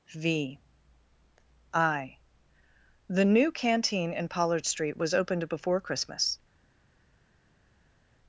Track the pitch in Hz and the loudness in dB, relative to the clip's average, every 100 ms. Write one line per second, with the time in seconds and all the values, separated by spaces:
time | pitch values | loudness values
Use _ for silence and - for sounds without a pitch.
0 | _ 160 165 160 135 143 _ _ _ _ | _ -4 -2 0 -2 -10 _ _ _ _
1 | _ _ _ _ _ _ _ 165 160 147 | _ _ _ _ _ _ _ 0 0 0
2 | 131 - _ _ _ _ _ _ _ _ | -6 -16 _ _ _ _ _ _ _ _
3 | - 185 196 220 302 - 240 233 226 196 | -2 2 6 6 4 0 0 0 0 -2
4 | 170 170 170 180 170 165 - - 151 - | -2 -4 -4 0 0 0 -2 -2 -4 -2
5 | 165 185 185 180 165 160 180 185 - 135 | 0 0 0 -2 -4 -4 -2 -2 -2 -6
6 | - - - - _ _ _ _ _ _ | -6 -4 -4 -4 _ _ _ _ _ _
7 | _ _ _ _ _ _ _ _ _ _ | _ _ _ _ _ _ _ _ _ _
8 | _ _ | _ _